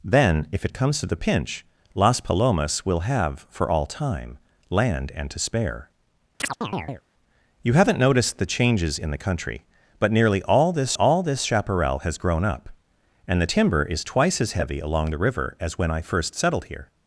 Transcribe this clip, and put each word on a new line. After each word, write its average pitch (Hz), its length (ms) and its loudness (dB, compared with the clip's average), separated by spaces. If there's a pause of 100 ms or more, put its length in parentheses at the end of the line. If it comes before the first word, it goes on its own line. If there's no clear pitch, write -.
Then 92 480 4
if - 140 -4
it 90 80 -4
comes 143 260 -2
to - 60 -4
the 87 100 -2
pinch, 98 500 -2 (280)
Las 107 280 4
Palomas 90 640 0
will 87 160 0
have, 95 480 -4
for - 200 -4
all 78 160 2
time, 69 520 -6 (320)
land 90 460 -2
and 71 140 -8
to - 100 -12
spare. 87 500 -6 (1700)
You 120 120 2
haven't 202 260 4
noticed 127 400 2
the 95 60 0
changes 92 520 0
in 78 140 -4
the 71 60 -4
country, 85 480 -6 (340)
but 107 120 2
nearly 110 320 4
all 143 280 4
this 135 240 -2
all 147 280 4
this 139 220 -2
chaparral 87 580 0
has 80 180 -4
grown 85 260 0
up, 78 240 -4 (600)
and 90 120 2
the 85 60 4
timber 104 380 2
is - 220 -4
twice 151 360 0
as 117 120 -2
heavy 71 280 -4
along 78 300 -2
the 76 80 -4
river 85 420 -2
as 85 180 -6
when 85 120 0
I 80 100 -2
first 82 340 -4
settled 170 320 -2
here. - 220 -14 (180)